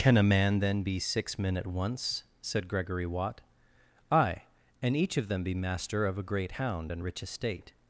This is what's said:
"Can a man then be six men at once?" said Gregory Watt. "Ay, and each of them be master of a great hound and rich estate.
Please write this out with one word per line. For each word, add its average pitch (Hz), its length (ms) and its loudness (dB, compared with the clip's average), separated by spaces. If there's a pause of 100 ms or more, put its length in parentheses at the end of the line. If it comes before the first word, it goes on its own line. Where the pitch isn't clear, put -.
"Can 123 160 8
a 104 60 8
man 101 380 6
then 101 200 2
be 95 160 -2
six - 400 -4
men 95 180 0
at 90 120 -4
once?" 92 560 -2 (180)
said 98 260 -4
Gregory 90 380 -2
Watt. 90 340 -4 (680)
"Ay, 123 360 2 (360)
and 131 160 0
each 185 180 -2
of 113 120 0
them 95 160 -2
be 92 100 -2
master 92 540 -2
of 95 100 -2
a 101 60 -6
great 95 300 -4
hound 87 420 -4
and 85 120 -6
rich 90 220 -6
estate. 95 480 -8 (180)